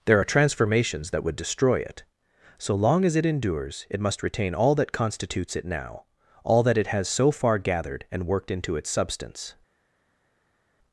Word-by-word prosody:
There 110 -2 +7
are 100 - +3
transformations 115 - +2
that - - -3
would - - -2
destroy - - +1
it. - - -11 0.5
So 105 - -2
long 150 - +4
as 165 -3 +2
it 160 - +2
endures 130 - -2
it 100 - -4
must 100 -1 -2
retain 95 -6 -3
all 140 +9 +4
that 145 - 0
constitutes 100 -5 -4
it - - -5
now, 80 -8 -8 0.4
all 115 +1 +5
that 120 -2 +3
it 105 -3 +1
has 100 -4 -1
so 140 +4 +4
far 115 -6 +1
gathered 90 -4 -4
and 90 -1 -6
worked 95 +3 -2
into 90 -4 -4
its - - -6
substance. - - -4
105 Hz, 175 wpm, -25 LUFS, 95-125 Hz, 0.5 s, There